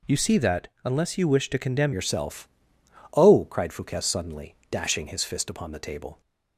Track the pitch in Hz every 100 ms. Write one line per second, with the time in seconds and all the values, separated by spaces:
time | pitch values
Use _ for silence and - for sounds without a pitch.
0 | - 143 - 220 107 87 - _ - 135
1 | 175 - 170 135 - 131 135 127 147 92
2 | - 87 73 - - _ _ _ _ -
3 | - - 185 143 78 - 87 - 95 85
4 | - 87 85 76 73 _ _ 98 80 -
5 | 76 - - 87 - 87 82 76 - 73
6 | 65 - _ _ _